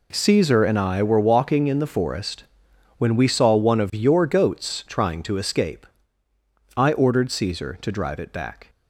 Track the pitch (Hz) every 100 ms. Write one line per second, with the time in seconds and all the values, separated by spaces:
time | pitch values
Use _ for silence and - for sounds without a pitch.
0 | _ - - 208 160 117 110 104 95 92
1 | 104 110 107 120 143 147 143 139 147 -
2 | 78 73 - - - _ _ _ _ _
3 | 117 113 131 - 120 107 113 113 101 107
4 | 120 170 160 190 147 - - - - -
5 | 101 82 - 98 98 - 87 - - _
6 | _ _ _ _ _ _ _ - 139 151
7 | 131 123 127 - 98 87 67 90 - 101
8 | 73 76 78 87 62 - - _